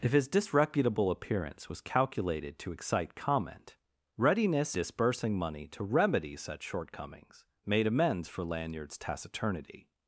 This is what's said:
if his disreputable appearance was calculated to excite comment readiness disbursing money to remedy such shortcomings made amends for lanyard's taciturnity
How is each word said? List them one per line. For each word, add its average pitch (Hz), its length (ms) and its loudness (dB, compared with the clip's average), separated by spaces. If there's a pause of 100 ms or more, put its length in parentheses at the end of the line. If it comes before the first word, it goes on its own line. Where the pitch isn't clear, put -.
if 120 120 4
his 139 140 6
disreputable 135 840 4
appearance 85 580 -2
was - 100 -6
calculated 87 800 -2
to - 120 -6
excite 85 420 -2
comment - 640 -2 (400)
readiness 156 580 2
disbursing 110 640 0
money 76 300 -4
to - 160 -8
remedy 104 540 2
such - 240 -10
shortcomings - 840 -10 (200)
made 107 200 4
amends 113 440 2
for 90 140 -6
lanyard's 80 540 -6
taciturnity - 920 -6 (180)